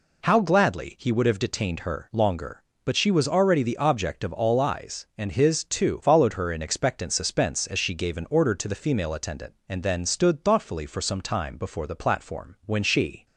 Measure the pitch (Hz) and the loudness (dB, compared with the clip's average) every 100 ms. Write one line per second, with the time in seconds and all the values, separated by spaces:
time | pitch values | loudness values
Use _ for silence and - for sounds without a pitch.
0 | _ _ - 220 170 190 175 92 71 - | _ _ 2 2 4 4 4 0 -10 -4
1 | 127 113 120 101 120 - 98 82 - 78 | 0 2 2 2 -2 -2 -4 -2 -4 -6
2 | - 110 104 85 64 - _ _ - 127 | -6 0 2 0 -8 -14 _ _ -4 0
3 | 202 170 139 175 196 165 117 - 151 123 | 2 2 2 2 4 4 2 0 0 0
4 | 87 - 95 - 113 120 139 - - - | -2 -4 -6 -2 2 2 0 -4 -8 -14
5 | - - 101 110 151 156 - - 175 85 | -14 -8 -6 2 2 2 -6 0 0 2
6 | - 160 120 - 87 82 80 - 135 - | 4 6 6 2 -4 -4 -6 -2 -2 -2
7 | 87 - 90 - 107 64 - 117 - 82 | -4 -4 -2 0 0 -2 -4 -4 -4 -2
8 | 90 85 82 156 143 95 104 98 156 120 | -4 -4 0 2 2 0 -4 -4 -2 -2
9 | 80 78 - 71 60 _ - 92 95 90 | -2 -4 -6 -8 -12 _ -8 -4 -2 -2
10 | 87 - 175 151 202 220 - 82 76 98 | -2 2 2 2 2 0 0 -8 -6 -6
11 | - 95 - 107 73 - 95 - 76 82 | -4 -6 -4 -4 -4 -8 -8 -6 -8 -4
12 | 127 104 - - - - - 107 101 - | -2 -2 -4 -12 -12 -18 -4 -2 0 0
13 | 82 - _ | -2 -6 _